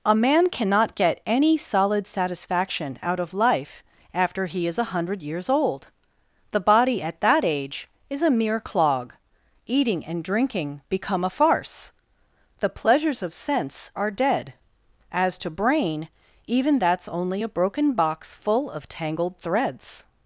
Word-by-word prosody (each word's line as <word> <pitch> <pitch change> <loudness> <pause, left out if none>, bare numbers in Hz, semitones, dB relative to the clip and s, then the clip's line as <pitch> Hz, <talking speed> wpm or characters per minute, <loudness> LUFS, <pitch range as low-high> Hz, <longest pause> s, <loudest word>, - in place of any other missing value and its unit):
A 215 - +5
man 290 +11 +5
cannot 220 - +2
get 175 -4 +2
any 295 +8 +4
solid 205 -6 +1
satisfaction 180 -6 -2
out 180 +1 -1
of 175 +1 -5
life 215 - +1 0.3
after 185 +1 0
he 175 0 -3
is 170 +4 -2
a 230 -5 -2
hundred 180 +3 -3
years 165 +5 -6
old. 280 +3 0 0.6
The 210 - +1
body 225 +4 +4
at 160 +1 -7
that 300 +9 +5
age 140 -3 -3 0.2
is 280 +3 -4
a 325 - +5
mere 225 -2 +1
clog; 145 - 0 0.5
eating 240 - +1
and 165 +1 -6
drinking 185 - -2
become 190 -1 -2
a 185 - +1
farce; 300 - +1 0.7
the - - +2
pleasures 265 0 +2
of 175 -1 -5
sense 280 - -3
are 210 +2 -1
dead. 265 +7 0 0.6
As 180 0 0
to 175 - -5
brain, 170 - 0 0.4
even 265 +4 +3
that's 180 -1 +1
only 180 +4 -3
a 225 - -3
broken 220 +11 +1
box 160 -7 -1
full 240 +7 -1
of 150 -2 -10
tangled 170 +3 -4
threads. 195 +10 -3
195 Hz, 150 wpm, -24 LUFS, 170-240 Hz, 0.7 s, A